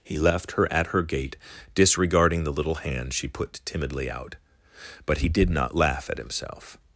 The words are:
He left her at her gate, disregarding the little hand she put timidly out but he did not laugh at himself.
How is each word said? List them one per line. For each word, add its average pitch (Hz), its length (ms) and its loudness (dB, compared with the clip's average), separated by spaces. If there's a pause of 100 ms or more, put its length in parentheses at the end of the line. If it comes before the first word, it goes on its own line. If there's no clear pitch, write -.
He 78 140 -6
left 85 360 2
her - 180 0
at 85 160 0
her 95 140 0
gate, 69 360 -4 (380)
disregarding 85 680 4
the 76 80 -2
little 76 240 -2
hand 65 380 -6
she - 140 -4
put - 380 -8
timidly 65 440 -4
out 62 300 -10 (680)
but 73 140 2
he 71 100 2
did 90 200 6
not 71 260 0
laugh 71 340 2
at - 80 -4
himself. - 600 -10 (180)